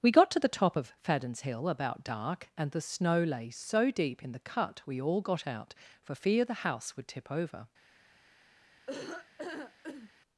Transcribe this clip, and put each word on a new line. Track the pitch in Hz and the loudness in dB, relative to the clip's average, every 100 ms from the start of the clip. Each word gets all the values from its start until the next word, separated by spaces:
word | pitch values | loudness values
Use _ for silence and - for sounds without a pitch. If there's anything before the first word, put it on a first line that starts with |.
We | 240 | 10
got | 311 381 | 8 8
to | 330 | 6
the | 262 | 2
top | - 180 156 | 4 4 4
of | 127 - | -4 -6
Fadden's | - 143 123 117 | 0 0 0 -6
Hill | 139 117 170 | -4 -2 -2
about | 147 131 - | 0 -2 -4
dark, | 131 110 117 180 - - | -6 -4 -4 -6 -10 -6
and | 147 | -2
the | 165 | -2
snow | - - 175 170 | -6 0 2 4
lay | 165 127 117 | 2 -2 -6
so | - - 220 254 | -10 0 2 4
deep | 233 147 123 | 2 0 -2
in | 131 | -10
the | 120 | -12
cut | - - 196 - - | -6 -2 -2 -4 -8
we | 131 | -2
all | 143 185 | 0 0
got | 196 175 | 0 -2
out | - 113 113 - - - | -2 -8 -10 -18 -20 -20
for | - | -12
fear | 135 190 220 | -4 2 2
the | 247 220 | 0 -2
house | 185 120 - - | -4 -4 -8 -12
would | - | -12
tip | 135 - | -12 -6
over. | 147 170 - 113 _ _ _ _ _ _ _ _ _ _ _ - 277 - 339 - - 339 320 269 _ 320 277 214 _ _ | -4 -4 -8 -16 _ _ _ _ _ _ _ _ _ _ _ -12 -10 -10 -12 -14 -14 -10 -10 -12 _ -14 -14 -18 _ _